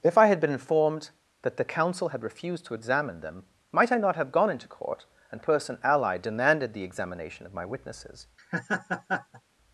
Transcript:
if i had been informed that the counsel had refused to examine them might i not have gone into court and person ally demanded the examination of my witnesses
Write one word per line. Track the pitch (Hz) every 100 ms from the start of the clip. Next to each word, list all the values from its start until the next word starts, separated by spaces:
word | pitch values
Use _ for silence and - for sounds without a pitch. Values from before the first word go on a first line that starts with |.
if | 170 220
i | 214
had | 185
been | 156
informed | 135 - 156 156 156 - _ _ _
that | - -
the |
counsel | - 165 170 180 170
had | 135
refused | 110 - 170 170
to | -
examine | 113 113 135 143 85
them | 78 87 - _ _
might | 170 233
i | 240
not | 202
have | 160 135
gone | 165 208
into | 135 -
court | - - - _ _ _
and | 120
person | - 151 - 123
ally | 131 147 110 92
demanded | 104 110 135 156 123
the | 104
examination | 92 - 92 90 80 -
of | 90
my | 92
witnesses | 90 131 - - - - - _ _ 170 - 196 - 175 _ 190 - - _ _ _